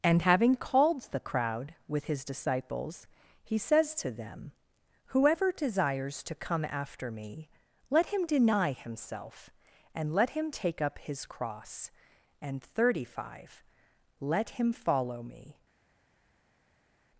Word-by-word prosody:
And 170 -1 +6
having 210 +9 +7
called 275 +2 +3
the 135 - -2
crowd 120 +5 -2
with 150 0 -2
his 145 -3 -2
disciples, 130 - -4 0.4
he 220 - -1
says 310 +7 +4
to - - -2
them, - - -11 0.6
Whoever 315 +8 +5
desires 140 - -1
to 165 - -7
come 160 +1 -2
after 140 -4 -5
me, 110 +9 -11 0.4
let 320 +5 +5
him 395 -4 0
deny 225 - +4
himself, 115 -3 -10 0.5
and 155 -1 -3
let 225 +6 +4
him 310 0 -3
take 175 - -3
up 145 - -1
his 145 -2 -7
cross - - -8 0.5
and 135 -2 -6
thirty 225 - 0
five - - -15 0.6
let 165 +11 0
him 235 -1 +1
follow 125 - -1
me. 125 +4 -16
160 Hz, 125 wpm, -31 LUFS, -, 0.6 s, having